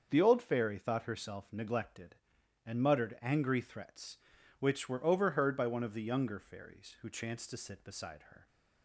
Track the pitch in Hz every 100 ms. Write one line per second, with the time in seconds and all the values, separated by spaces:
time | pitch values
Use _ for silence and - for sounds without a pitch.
0 | _ 143 202 240 - 131 113 98 - 113
1 | - 110 - 101 - 104 107 117 - -
2 | 85 - _ _ _ _ 113 120 139 139
3 | 110 - 120 151 131 127 - - 92 -
4 | - - _ - - _ 135 139 - 127
5 | 156 185 196 143 139 135 120 120 117 107
6 | 110 127 127 101 - 95 90 87 - -
7 | 110 - 117 117 - 120 - 98 - -
8 | 90 76 - - _ _ _ _